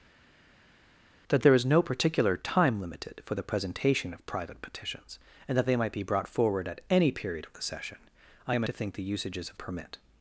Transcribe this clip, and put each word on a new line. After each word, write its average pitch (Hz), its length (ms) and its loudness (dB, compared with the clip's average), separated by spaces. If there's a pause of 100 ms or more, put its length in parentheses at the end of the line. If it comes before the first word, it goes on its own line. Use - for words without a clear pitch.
(1300)
That 135 120 4
there 135 120 10
is 123 120 4
no 151 160 6
particular 127 540 2
time 127 440 0
limited - 460 -10
for - 80 -4
the 98 80 -4
presentation 98 720 -2
of - 140 -18
private - 340 -8
petitions, - 560 -12 (300)
and 127 100 0
that 120 80 2
they 127 100 2
might 113 160 0
be 101 120 -4
brought 98 240 0
forward 98 400 2
at - 200 -10
any 180 220 6
period 85 360 -6
of - 80 -20
the - 80 -14
session, - 360 -10 (480)
I 127 80 -2
am 120 160 2
to - 40 -2
think 101 220 -6
the 95 100 -6
usages 92 460 -4
of - 80 -18
permit. - 440 -10 (220)